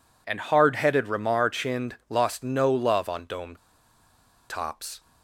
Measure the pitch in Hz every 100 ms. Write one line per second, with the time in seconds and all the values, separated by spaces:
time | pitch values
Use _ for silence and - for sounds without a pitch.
0 | _ _ - 107 - 151 151 127 151 139
1 | 107 107 107 117 120 - 131 123 123 -
2 | _ 117 120 - 127 131 135 131 120 104
3 | 90 87 85 90 87 85 _ _ _ _
4 | _ _ _ _ _ - 80 - - -
5 | _ _